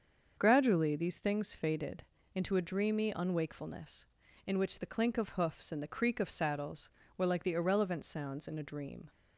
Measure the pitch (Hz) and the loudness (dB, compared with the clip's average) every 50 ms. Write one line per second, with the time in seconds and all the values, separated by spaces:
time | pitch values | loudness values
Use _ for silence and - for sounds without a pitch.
0 | _ _ _ _ _ _ _ - - 208 240 277 269 254 190 165 160 151 151 151 | _ _ _ _ _ _ _ 4 6 8 8 8 8 6 4 4 4 2 2 2
1 | 170 175 175 - - 202 208 214 214 - - - - 156 160 156 - 135 - - | 0 -2 -2 -2 -2 0 0 0 -2 -4 -4 -2 -2 -2 0 -2 -4 -6 -8 -12
2 | - _ _ _ _ _ _ 190 180 - 196 185 175 - 185 196 208 214 214 214 | -16 _ _ _ _ _ _ -4 -2 2 0 0 0 0 -2 0 0 2 2 2
3 | 214 214 - - 175 185 180 170 160 160 - - 156 160 156 - 160 - - - | 0 0 0 0 0 2 2 2 0 -2 -4 -10 -8 -8 -8 -8 -10 -10 -12 -12
4 | - _ _ _ _ - - - _ - 196 190 190 185 - - - - - - | -12 _ _ _ _ -20 -20 -12 _ -2 0 0 0 0 -2 -6 -6 -6 0 0
5 | 226 240 226 240 208 - - - 175 160 - - - - 165 147 147 - - - | 0 2 2 0 -2 -2 0 0 0 0 0 -6 -8 -6 -4 -6 -6 -6 -2 0
6 | 240 240 240 - 196 - - - 165 151 147 143 143 151 165 - - - _ - | 0 0 2 0 -4 -4 0 0 0 0 0 -2 -6 -6 -8 -10 -10 -12 _ -20
7 | - - - - 185 180 180 170 - 185 165 170 165 180 196 208 214 180 180 156 | -20 -20 -4 -2 0 0 0 0 0 0 0 2 2 4 4 4 2 2 0 -4
8 | - - - 156 143 139 135 147 - - 156 156 147 - 147 147 143 135 120 - | -4 -6 -6 -4 -4 -4 -6 -6 -6 -6 -6 -6 -6 -6 -6 -8 -8 -8 -10 -12
9 | - - _ _ _ _ _ | -14 -16 _ _ _ _ _